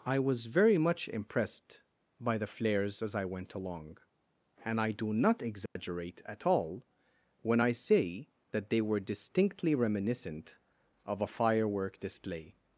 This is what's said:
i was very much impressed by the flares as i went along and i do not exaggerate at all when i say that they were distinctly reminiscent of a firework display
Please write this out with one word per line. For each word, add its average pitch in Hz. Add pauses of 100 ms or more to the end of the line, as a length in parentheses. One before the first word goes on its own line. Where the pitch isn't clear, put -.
i 131
was 131
very 175
much 156
impressed - (360)
by 117
the 104
flares 101
as 104
i 98
went 92
along 87 (640)
and 113
i 110
do 107
not 175
exaggerate 92
at -
all 107 (580)
when 117
i 120
say 110 (240)
that 104
they 113
were 107
distinctly 165
reminiscent 104 (480)
of 98
a 104
firework 107
display 85 (220)